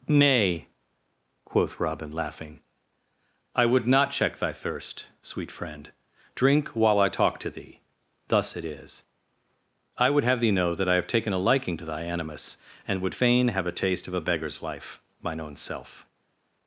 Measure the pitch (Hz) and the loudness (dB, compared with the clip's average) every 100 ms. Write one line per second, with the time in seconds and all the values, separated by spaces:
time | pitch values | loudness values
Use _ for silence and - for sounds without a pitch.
0 | - 147 143 127 98 85 - _ _ _ | 4 4 6 4 2 0 -6 _ _ _
1 | _ _ _ _ - 110 85 - 85 78 | _ _ _ _ -2 0 0 -2 -4 -4
2 | 78 80 76 - 78 73 _ _ _ _ | -6 -6 -6 -8 -14 -14 _ _ _ _
3 | _ _ _ _ _ - 120 127 113 135 | _ _ _ _ _ 0 2 2 4 2
4 | 139 - 95 - 85 78 87 76 - - | 2 0 -2 0 -4 -4 -6 -6 -10 -14
5 | - _ - - 85 - 85 76 73 _ | -16 _ -12 -8 -8 -8 -10 -10 -16 _
6 | _ _ _ - 135 147 143 113 110 104 | _ _ _ 2 4 4 0 2 4 6
7 | 98 - 98 - 82 78 71 - _ _ | 4 4 2 2 -8 -8 -16 -20 _ _
8 | _ _ _ 107 98 90 80 71 76 - | _ _ _ 0 2 -6 -8 -10 -14 -18
9 | _ _ _ _ _ _ _ _ _ - | _ _ _ _ _ _ _ _ _ -2
10 | 123 147 120 123 117 95 87 85 90 90 | 2 2 2 2 2 4 2 0 2 2
11 | 87 117 110 92 98 135 - 82 82 78 | 2 -2 0 0 2 2 0 -6 -6 -6
12 | 85 85 78 76 - - - - - 98 | -4 -4 -4 -8 -10 -12 -20 -16 -6 -2
13 | 92 - 123 123 123 95 87 - 95 90 | -2 0 2 4 2 0 -2 -2 -2 -2
14 | - 90 82 85 78 - 80 73 - - | -2 -4 -2 -2 -4 -6 -8 -8 -12 -18
15 | _ _ 85 80 76 71 - 71 64 - | _ _ -6 -6 -8 -10 -8 -8 -10 -20
16 | - _ _ _ _ _ | -20 _ _ _ _ _